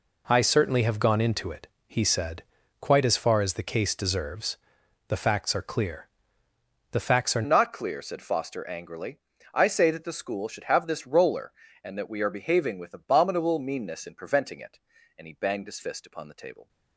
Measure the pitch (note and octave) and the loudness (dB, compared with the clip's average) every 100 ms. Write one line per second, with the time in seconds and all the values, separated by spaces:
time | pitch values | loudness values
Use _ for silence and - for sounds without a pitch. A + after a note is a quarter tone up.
0 | _ _ - B2 A#2+ D3+ D3+ B2+ A2+ G#2+ | _ _ 2 4 6 4 4 2 2 2
1 | A2+ G#2+ A#2 G#2+ F2+ D#2 - _ _ - | 2 4 2 0 -4 -10 -14 _ _ -2
2 | G#2+ - E2 E2+ _ _ _ _ - C#3+ | 0 0 -4 -8 _ _ _ _ 4 4
3 | B2+ - A#2+ A2 G2 - - A#2 G2+ - | 6 2 2 2 2 -4 -4 -2 -2 -2
4 | G2 F#2 D2 F#2+ - - _ _ _ _ | -2 -2 -4 -8 -10 -10 _ _ _ _
5 | _ G#2+ A#2 G#2 - F#2+ - - G2 D2+ | _ -2 0 0 -2 -6 -4 -2 -2 -6
6 | - _ _ _ _ _ _ _ _ A#2 | -18 _ _ _ _ _ _ _ _ -4
7 | - B2+ - A#2+ A2+ E3 A#3 - A2 C#2+ | 2 2 2 -2 4 4 2 -2 -6 -6
8 | - E2+ - F2+ - F#2 - F2 E2+ E2 | -8 -12 -2 -2 -2 -10 -8 -10 -10 -10
9 | G2 C#3+ _ _ - - G3+ - E3 D#3+ | -10 -10 _ _ -8 2 2 4 2 2
10 | E3+ D#3+ - G2+ G#2+ - - D#3 E3+ D3+ | -10 -10 -8 -6 -6 -10 0 0 2 -8
11 | B2+ D#3 F3 F2 - _ - _ G2+ G2 | 2 4 4 0 -8 _ -20 _ -10 -8
12 | F2+ G#2+ G#2 G2 B2 F3 C#3 F#2 E2+ F2+ | -6 -2 -2 -2 0 0 0 -6 -12 -14
13 | _ C#3 F#3 F3 E3 D#3+ C3 C3+ G2 E2 | _ 4 4 2 0 -2 -2 -4 -6 -10
14 | - D#2+ F#2 C#3+ - D2 - _ _ _ | -12 -14 0 0 0 -14 -16 _ _ _
15 | _ - D#2+ - G2 G2+ G2+ - - - | _ -20 -18 -4 -2 -2 -6 -8 -8 -8
16 | - - D2+ D2+ C2+ - - _ _ | -14 -16 -16 -14 -16 -16 -20 _ _